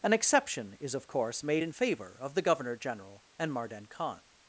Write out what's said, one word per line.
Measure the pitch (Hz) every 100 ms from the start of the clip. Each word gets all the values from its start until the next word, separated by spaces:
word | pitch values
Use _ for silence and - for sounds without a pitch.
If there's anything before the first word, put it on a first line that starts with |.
An | 208
exception | 220 - 277 - - 104 101
is | 143
of | 131
course | - 139 113 -
made | 147 156
in | 165
favor | - 254 135 92 -
of | 135
the | 156
Governor | 175 151 123
General | 120 135 110 98 101 _ -
and | 160
Mardan | 131 117 107 101
Khan. | - 156 90 - _